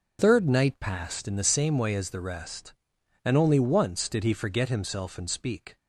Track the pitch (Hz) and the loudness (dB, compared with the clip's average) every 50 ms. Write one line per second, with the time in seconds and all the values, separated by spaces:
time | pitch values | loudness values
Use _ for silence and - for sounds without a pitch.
0 | _ _ _ - - 208 240 240 185 143 123 127 139 139 - _ - 101 95 92 | _ _ _ 4 6 6 6 6 6 4 4 4 4 2 0 _ -6 -6 -6 -6
1 | 87 85 - - - 107 101 101 98 - - 143 147 156 156 131 113 107 104 98 | -8 -10 -10 -10 -6 -6 -4 0 0 0 2 2 0 0 0 0 0 0 -2 -2
2 | 95 - - 92 90 92 90 85 80 - - - - - _ _ _ _ _ _ | -4 -6 -8 -8 -8 -8 -8 -10 -10 -12 -14 -16 -16 -20 _ _ _ _ _ _
3 | _ _ _ _ _ 127 127 147 165 156 151 139 123 120 160 208 196 98 90 - | _ _ _ _ _ 2 4 4 6 6 4 4 4 4 2 2 2 0 -4 -6
4 | - - - 110 98 113 107 - - 110 92 117 127 123 127 107 92 - - 98 | -6 -4 -4 -2 0 0 -2 -2 -4 -4 -2 -2 -2 -2 -2 -4 -4 -6 -6 -8
5 | 92 90 - - 90 85 - - - 131 107 - _ - - _ _ | -8 -8 -10 -10 -8 -8 -8 -6 -6 -8 -8 -8 _ -20 -20 _ _